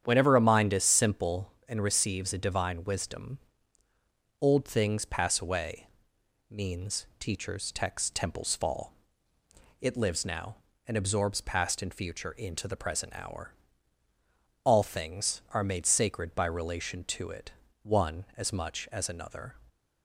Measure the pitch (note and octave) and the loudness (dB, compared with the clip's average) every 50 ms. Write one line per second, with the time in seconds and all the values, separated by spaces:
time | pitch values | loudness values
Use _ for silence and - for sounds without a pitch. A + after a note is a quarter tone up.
0 | _ A#2+ A#2 B2 C3+ C#3+ C3+ B2 A2+ A2+ A2 G#2+ G#2+ G2+ G2 F#2+ - - - - | _ 6 6 6 8 8 8 8 8 8 8 6 6 4 2 4 4 6 6 6
1 | A#2+ G#2+ G2+ - G2 E2+ E2+ F2+ G2+ - _ _ _ - A#2+ G#2+ G2+ G2+ - - | 6 4 2 0 -2 -2 -2 -4 -6 -10 _ _ _ -6 -4 -2 0 2 2 2
2 | - A2 F#2+ F#2 F#2+ F#2+ - F#2 F#2+ G2+ F2+ F#2+ F2 F2+ F2+ E2+ F#2+ G2+ G2 F#2 | 2 0 -2 -4 -4 -4 -4 -2 -2 0 0 2 0 0 -2 -4 -4 -4 -2 -2
3 | - - - E2+ - - C3 - _ _ _ _ _ _ _ _ _ _ _ _ | -4 -6 -8 -12 -10 -10 -12 -12 _ _ _ _ _ _ _ _ _ _ _ _
4 | _ _ _ _ _ _ _ _ D3 C#3 C#3+ C#3+ C3+ - - A#2 G#2+ G#2 G#2+ G#2+ | _ _ _ _ _ _ _ _ 4 6 6 4 2 2 2 2 2 2 2 -2
5 | - - - - F2 E2+ - - - E2 F#2 F2 D#2+ D#2+ - - - _ _ _ | -4 -4 -2 -2 0 0 0 -2 0 -2 -2 -2 -2 -4 -8 -12 -16 _ _ _
6 | _ _ _ _ _ _ _ _ _ _ A2 G#2 G2+ F#2 F2+ F2 F#2 G2 - - | _ _ _ _ _ _ _ _ _ _ -8 -6 -4 -4 -4 -6 -6 -6 -6 -6
7 | - - _ _ - A2+ G#2 - - - F#2 G2 - - - - G2+ F#2+ - - | -8 -10 _ _ -4 -4 -4 -4 -4 -8 -8 -8 -8 -8 -4 -4 -4 -4 -2 -4
8 | - - - - - F2+ - - - - - - - D#2+ C2+ - - - _ _ | -4 -4 -2 -2 -4 -2 -4 -6 -2 -2 -2 0 0 -2 -2 -4 -8 -12 _ _
9 | _ _ _ _ _ _ _ _ _ _ - - - - _ _ - B2+ A#2 B2 | _ _ _ _ _ _ _ _ _ _ -20 -20 -20 -20 _ _ -4 -2 0 2
10 | A2+ F#2+ E2 - - - E2+ E2 E2+ G2 G#2+ _ _ _ _ _ _ - A2+ G#2+ | 0 0 0 0 -4 -4 -6 -6 -8 -10 -14 _ _ _ _ _ _ -4 -2 0
11 | F#2 G2 G#2+ G#2 G2+ G2+ G2+ - - - - F#2 F2 - - - G2+ F#2 - - | 0 2 2 2 2 2 0 -4 -6 -2 0 0 0 0 -2 -4 -4 -8 -6 -6
12 | G2+ E2+ E2 - - F2 - - A2+ F#2+ E2 - - G2+ F#2+ - - F#2 D#2 - | -6 -6 -6 -8 -10 -10 -8 -8 -8 -6 -6 -6 -6 -6 -8 -6 -6 -4 -4 -4
13 | - - - - G1+ G1+ G1+ - - - _ _ _ _ _ _ _ _ _ _ | -6 -6 -12 -12 -12 -10 -10 -12 -14 -14 _ _ _ _ _ _ _ _ _ _
14 | _ _ _ _ _ _ _ _ _ _ _ _ _ C3+ A#2 G#2+ G2+ - - F#2 | _ _ _ _ _ _ _ _ _ _ _ _ _ 6 6 6 6 2 -4 -6
15 | D#2+ D#2+ E2 G2 - - - - _ _ - A2 G2+ G2 F#2+ F2 E2 - - - | -6 -6 -6 -4 -2 -2 -4 -4 _ _ -2 0 0 0 -2 0 2 2 4 4
16 | A#2 G2+ - - E2+ E2+ - - F2 E2+ E2 E2+ E2 E2+ E2+ E2+ - - - F2+ | 4 2 0 -4 -8 -4 -2 -2 -2 0 -2 -4 -4 -4 -4 -6 -6 -8 -8 -8
17 | F2 - - - F#2 F2 F#2 - - - - _ _ _ _ _ _ G#2+ G#2+ G#2 | -8 -8 -8 -8 -8 -10 -10 -12 -14 -18 -20 _ _ _ _ _ _ 2 2 2
18 | F2 D#2 D#2+ F2 G2 - _ - G2+ - - G2 D#2+ E2 - - - - - G2+ | 2 2 -4 -8 -12 -14 _ -6 -6 -4 -2 -2 -4 -4 -6 -10 -10 -8 -6 -6
19 | E2+ - F2 E2+ E2 - - - - B2+ - - - - _ _ _ _ _ _ | -4 -4 -6 -10 -10 -12 -12 -12 -12 -14 -16 -18 -20 -20 _ _ _ _ _ _